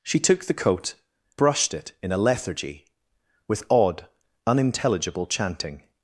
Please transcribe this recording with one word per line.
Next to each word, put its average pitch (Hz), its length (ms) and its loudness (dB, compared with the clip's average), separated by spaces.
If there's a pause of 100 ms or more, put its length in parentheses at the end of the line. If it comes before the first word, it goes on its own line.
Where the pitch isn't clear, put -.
She - 160 0
took - 260 2
the - 80 -2
coat - 420 0 (420)
brushed 143 360 2
it 76 200 -12 (100)
in 92 100 -2
a 92 40 0
lethargy, 95 680 -2 (640)
with 107 240 -2
odd, 98 360 4 (400)
unintelligible 113 800 0
chanting. 82 560 -6 (200)